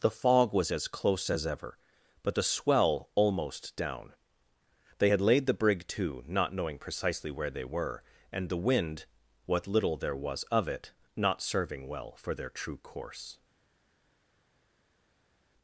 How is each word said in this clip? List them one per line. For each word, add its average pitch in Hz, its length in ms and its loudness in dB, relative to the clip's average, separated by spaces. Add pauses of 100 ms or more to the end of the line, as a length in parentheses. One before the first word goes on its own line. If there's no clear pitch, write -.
The 110 100 4
fog 127 400 4
was 95 200 2
as 80 160 -2
close - 420 0
as 82 160 0
ever, 76 320 -6 (460)
but 98 100 0
the 104 80 0
swell 95 720 2
almost 95 640 0
down. 64 380 -6 (840)
They 101 140 6
had 101 100 6
laid 120 260 4
the 123 80 2
brig 104 360 2
to, 71 360 -4
not 87 280 -2
knowing 82 260 -4
precisely 87 520 -4
where 71 200 -4
they 65 140 -6
were, 69 360 -4 (300)
and 92 160 -4
the 87 100 -2
wind 87 480 0 (400)
(what 87 220 0
little 98 300 2
there 73 180 -2
was 69 280 -6
of 104 260 0
it) - 240 -8 (220)
not 101 260 -2
serving 76 460 -4
well 65 280 -10
for 85 200 -6
their 65 160 -10
true - 260 -8
course. - 640 -14 (2250)